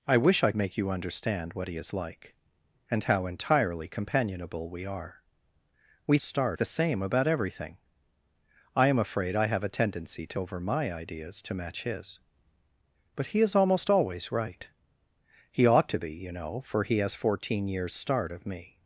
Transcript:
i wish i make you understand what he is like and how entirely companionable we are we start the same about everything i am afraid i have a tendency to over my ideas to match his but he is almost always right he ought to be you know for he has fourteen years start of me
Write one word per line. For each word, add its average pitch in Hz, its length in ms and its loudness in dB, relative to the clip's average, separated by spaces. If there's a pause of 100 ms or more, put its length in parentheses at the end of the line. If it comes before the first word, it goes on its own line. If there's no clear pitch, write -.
i 131 100 6
wish 151 260 6
i 110 120 4
make 101 220 0
you 98 140 0
understand 90 600 -4
what 92 160 -6
he 85 80 -6
is - 160 -4
like 87 420 -8 (560)
and 110 140 0
how 98 200 2
entirely 90 640 0
companionable 90 800 -4
we 90 160 -8
are 95 360 -10 (840)
we 147 160 6
start 117 360 0
the 113 80 0
same 151 360 0
about 123 260 2
everything 92 500 -2 (960)
i 127 120 6
am 135 120 4
afraid 95 360 -2
i 107 120 2
have 104 160 0
a 98 60 -2
tendency 87 580 -2
to - 120 -6
over 92 220 -6
my 107 320 -2
ideas 82 520 -8
to - 100 -6
match 87 300 -6
his 98 360 -8 (960)
but 139 120 -4
he 214 120 0
is 220 160 4
almost 190 340 4
always 110 420 2
right 113 360 -4 (840)
he 123 160 4
ought 120 240 6
to 85 100 0
be 78 120 -6
you 90 200 -10
know 87 300 -6
for 107 220 0
he 110 140 2
has 101 180 0
fourteen 101 500 0
years 92 300 -2
start 117 360 0
of - 160 -10
me 92 400 -10